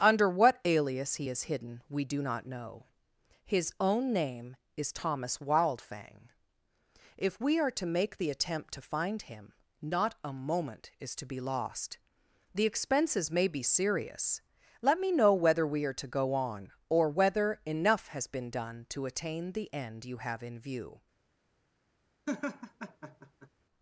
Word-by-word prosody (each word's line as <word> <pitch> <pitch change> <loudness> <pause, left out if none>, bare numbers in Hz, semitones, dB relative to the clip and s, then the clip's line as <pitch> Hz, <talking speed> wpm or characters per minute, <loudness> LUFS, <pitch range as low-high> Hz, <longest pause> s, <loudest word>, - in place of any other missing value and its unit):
Under 210 0 +8
what 240 +7 +7
alias 140 -5 +2
he 140 -3 -4
is 125 -1 -2
hidden 120 -5 -6
we 145 0 -2
do 145 +2 -2
not 120 -5 -3
know. 120 -3 -11 0.6
His 180 -5 0
own 230 +6 +3
name 130 - -2 0.2
is 150 -2 -2
Thomas 145 -5 -2
Wildfang. 150 -2 0 0.9
If 195 +3 -2
we 300 +5 +3
are 285 -4 +2
to 190 - -4
make 175 +5 0
the 175 -6 -2
attempt 155 +2 -2
to 140 - -8
find 175 +10 -3
him, 105 -3 -16 0.3
not 175 +9 0
a 145 - -6
moment 145 +3 -4
is - - -7
to - - -6
be 130 0 -7
lost. 130 -2 -4 0.6
The 210 +3 +3
expenses 250 - +2
may 175 +4 +3
be 145 -4 -5
serious. 190 +11 +2 0.4
Let 285 +9 +4
me 380 0 +1
know 220 - +8
whether 165 -3 +5
we 150 0 -1
are 135 -2 -1
to 135 - -6
go 135 +1 0
on, 115 -8 -3 0.2
or 165 -1 +5
whether 195 +5 +3
enough 170 +8 +3
has 140 -6 -4
been 125 -2 -7
done 115 -1 -7
to 135 -1 -4
attain 165 +6 -5
the 215 +1 -6
end 115 -5 -8
you 125 -1 -9
have 115 -2 -5
in 120 -1 -11
view." 130 -2 -9
150 Hz, 155 wpm, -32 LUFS, 130-195 Hz, 0.9 s, Under